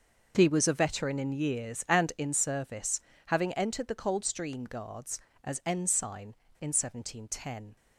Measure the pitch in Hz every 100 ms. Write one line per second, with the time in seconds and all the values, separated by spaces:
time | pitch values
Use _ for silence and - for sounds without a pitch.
0 | _ _ _ - 170 156 156 143 156 -
1 | 143 139 135 139 151 120 113 117 - 175
2 | 165 - 143 143 - 139 135 107 - -
3 | _ - - 165 180 - 208 226 240 226
4 | 208 190 - - 160 131 123 117 107 107
5 | - - _ _ 139 139 170 180 180 -
6 | 113 98 104 - _ _ 151 151 131 120
7 | - 120 107 - 139 113 107 110 _